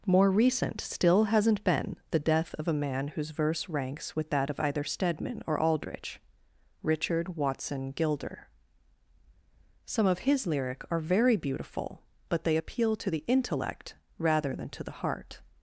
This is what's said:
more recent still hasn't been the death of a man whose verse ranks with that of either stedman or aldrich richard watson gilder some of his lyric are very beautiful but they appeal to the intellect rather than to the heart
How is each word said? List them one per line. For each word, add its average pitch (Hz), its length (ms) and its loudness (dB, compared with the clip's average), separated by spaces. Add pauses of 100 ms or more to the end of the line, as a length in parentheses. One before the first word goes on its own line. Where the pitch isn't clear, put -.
more 190 260 6
recent 233 500 2
still 180 440 4
hasn't 214 380 2
been - 340 0 (120)
the 160 100 2
death 156 360 0
of 156 120 -4
a 165 60 0
man 143 360 -2
whose 151 200 -6
verse 156 400 -2
ranks 143 460 -6
with 156 160 -2
that 139 180 0
of 147 100 -6
either 143 240 0
stedman 170 640 -2
or 160 140 0
aldrich - 600 -2 (600)
richard 165 560 0
watson 135 540 -2
gilder - 580 -2 (1400)
some 208 220 2
of 180 120 2
his 269 280 2
lyric 135 420 -2
are 165 100 0
very 196 380 4
beautiful - 640 -6 (280)
but 165 140 0
they 156 140 2
appeal 220 400 0
to 202 160 -2
the 156 160 -4
intellect - 680 -2 (220)
rather 156 380 0
than - 140 -8
to - 140 -12
the - 80 -8
heart - 500 -6 (220)